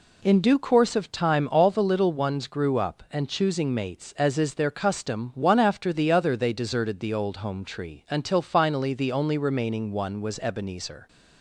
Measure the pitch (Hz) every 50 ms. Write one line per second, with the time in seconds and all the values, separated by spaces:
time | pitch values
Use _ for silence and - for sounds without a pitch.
0 | _ _ _ _ - 190 202 190 165 240 277 277 - - 247 233 240 - - 220
1 | 175 - - - 180 160 156 147 147 135 - 156 175 202 190 220 202 190 185 185
2 | 196 180 160 139 139 139 143 143 131 - - 143 143 143 135 120 101 87 - _
3 | - _ - 147 147 127 - - 196 190 175 170 156 135 127 113 101 92 87 _
4 | - - - - 143 147 127 156 156 143 - - 151 147 _ - - 202 185 -
5 | - 151 117 107 117 123 - 131 135 170 208 240 226 208 196 - - 185 160 156
6 | 151 156 165 175 160 160 127 107 123 120 113 113 120 107 127 120 113 110 104 90
7 | 113 107 110 107 104 101 95 95 104 104 95 95 98 - - - 90 82 76 -
8 | _ - 147 151 135 - 190 180 156 - - 170 160 156 151 135 131 135 135 120
9 | 139 127 120 139 147 151 151 147 143 143 139 131 117 113 110 110 110 104 101 104
10 | 98 95 98 104 104 107 104 - - 120 95 107 101 98 90 90 - - 78 65
11 | - _ _ _ _ _ _ _